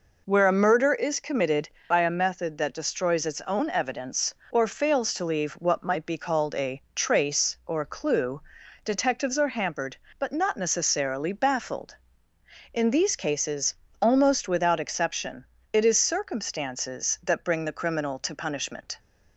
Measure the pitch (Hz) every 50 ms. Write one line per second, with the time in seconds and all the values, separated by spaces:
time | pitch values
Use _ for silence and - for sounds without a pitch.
0 | _ _ _ _ _ - 196 202 196 190 190 196 202 214 226 240 262 285 294 -
1 | 247 294 294 - - - 302 240 180 156 151 147 151 - _ - _ _ 170 175
2 | 170 170 170 175 185 190 180 - 175 165 151 147 151 147 - 160 151 - - -
3 | 190 175 170 165 156 160 147 - - - 190 214 294 311 226 185 143 127 127 127
4 | 127 131 - - - - - _ - - - 240 220 220 - - 285 302 302 262
5 | 226 - - - 180 165 160 151 151 147 - - 170 175 170 - - 180 180 170
6 | - - 165 151 - - 165 156 151 151 - - 139 127 131 135 _ _ _ -
7 | - - 254 185 143 143 147 - - - - _ _ - 165 156 147 - - -
8 | - 302 262 165 127 123 135 151 - - - - - - - - _ 214 208 202
9 | - 254 247 - 285 254 254 294 294 269 - 233 196 175 151 - 135 131 - -
10 | _ - - _ 269 - 254 311 370 403 - 226 185 165 - 180 160 - - 151
11 | 139 135 131 135 147 170 202 - 269 269 277 247 - - 139 - - - - _
12 | _ _ _ _ _ _ _ _ _ _ - - - - - 233 226 226 220 311
13 | 381 415 - - - 156 147 147 - 151 147 143 139 - - _ - _ _ _
14 | 202 226 262 269 277 277 277 - - - 180 165 175 175 170 160 151 - - -
15 | 170 165 - - - 131 131 127 - _ _ _ _ _ - 220 214 226 220 -
16 | - - 330 381 415 - 359 220 - - - 160 143 131 127 - - 131 127 -
17 | - - - - - - 170 - _ 175 170 160 160 156 151 - - 170 165 156
18 | 147 143 135 135 - - 160 - - 156 147 135 - - - - - - - -
19 | _ _ _ _ _ _ _